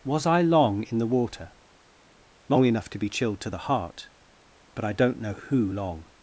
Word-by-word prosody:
'Was 150 Hz, +4 st, -1 dB
I 170 Hz, +1 st, +5 dB
long 150 Hz, -12 st, +4 dB
in 115 Hz, -, -3 dB
the 115 Hz, -, +1 dB
water? 120 Hz, -1 st, -2 dB, 1.0 s
Long 130 Hz, -, +6 dB
enough 115 Hz, -3 st, +1 dB
to -, -, -10 dB
be 105 Hz, -, -2 dB
chilled 105 Hz, -2 st, -2 dB
to -, -, -7 dB
the -, -, -9 dB
heart, -, -, -3 dB, 0.7 s
but 115 Hz, -, -6 dB
I 105 Hz, -, -2 dB
don't 125 Hz, +3 st, +2 dB
know 105 Hz, -3 st, -6 dB
who 115 Hz, -1 st, -1 dB
long. 90 Hz, -5 st, -7 dB
115 Hz, 195 wpm, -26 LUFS, 105-130 Hz, 1.0 s, Long